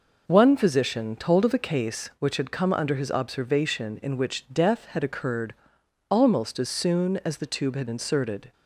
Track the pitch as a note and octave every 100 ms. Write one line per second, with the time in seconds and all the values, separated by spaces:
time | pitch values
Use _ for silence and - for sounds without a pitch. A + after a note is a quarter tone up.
0 | _ _ - F3+ B3+ C#4 F#3+ C3 A#2+ A#2+
1 | A2 A2 - F3 A3+ B3+ - D3 A2+ -
2 | - _ C#3+ - C#3 - F#3 - C#3+ C3+
3 | C3+ - B2 - B2 C#3+ D3+ - A2 G#2+
4 | C#3 C3 C3 - _ C3+ F3 A#3 - E3
5 | D3 - C3+ A#2 A2 - _ _ _ _
6 | _ G#3 C4 D3 A2+ - B2+ - F3+ F3
7 | F3+ F#3+ - D3 D3+ - C#3 C3+ A#2+ A#2
8 | - D3 A#2+ G2 - _